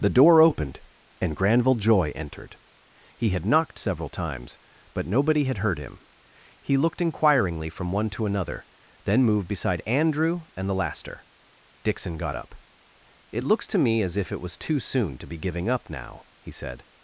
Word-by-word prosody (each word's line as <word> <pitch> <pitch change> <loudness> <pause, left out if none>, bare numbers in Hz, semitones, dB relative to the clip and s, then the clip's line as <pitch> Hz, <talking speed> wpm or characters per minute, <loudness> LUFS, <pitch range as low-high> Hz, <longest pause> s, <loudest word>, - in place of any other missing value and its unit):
The 100 - +4
door 160 +8 +8
opened, 110 - +3 0.4
and 85 -5 -1
Granville 120 - +4
Joy 105 -8 +3
entered. 75 0 -10 0.6
He 115 - 0
had 90 -2 -2
knocked 155 +8 +2
several 85 -7 -2
times, 70 -9 -6 0.4
but - - -2
nobody 145 - +3
had 130 -6 -2
heard 100 -5 0
him. 75 - -11 0.5
He 140 - 0
looked 165 +6 +1
inquiringly 130 - +2
from 90 +2 -5
one 105 +3 0
to 110 - -3
another, 100 -4 -3 0.4
then 110 +6 +4
moved 105 -5 +2
beside 90 -3 -1
Andrew 160 - +1
and 95 +1 -3
the 100 - 0
laster. 95 - -4 0.6
Dixon 80 - -2
got 80 -4 -3
up. - - -9 0.7
"It - - -4
looks - - +2
to - - 0
me 115 -1 +3
as 90 -1 -1
if 100 -3 -2
it - - -4
was 90 0 -5
too 155 -3 -1
soon 105 - -1
to - - -12
be 85 - -7
giving 85 +3 -4
up 125 0 -1
now," - - -10 0.2
he - - -12
said. 60 - -7
100 Hz, 180 wpm, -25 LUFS, 85-130 Hz, 0.7 s, door